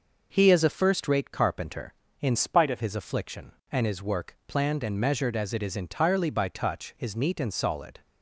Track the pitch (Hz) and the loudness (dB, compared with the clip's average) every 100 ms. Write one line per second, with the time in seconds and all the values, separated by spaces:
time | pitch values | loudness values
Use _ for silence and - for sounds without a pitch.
0 | _ _ _ - 196 175 151 - 190 190 | _ _ _ 4 6 8 4 4 2 2
1 | - 139 - - 110 - 80 - 62 _ | 0 0 -2 0 0 2 -6 -8 -10 _
2 | _ _ 139 120 - 170 151 123 113 101 | _ _ -2 0 4 4 4 0 -4 -4
3 | - 120 - - 67 _ _ 135 113 92 | -4 -6 -6 -12 -14 _ _ 0 0 -2
4 | 98 95 - _ - 143 143 151 117 101 | -2 -4 -4 _ -6 -2 0 -2 -2 0
5 | 123 143 127 110 101 110 101 98 90 - | 0 0 -2 -2 -2 -2 -4 -4 -6 0
6 | 165 190 170 120 107 - 107 82 - _ | 0 2 0 0 -2 -2 -4 -4 -12 _
7 | 120 101 147 185 123 - 104 76 71 - | -6 -2 -2 -2 -4 -2 -4 -4 -10 -18
8 | _ _ | _ _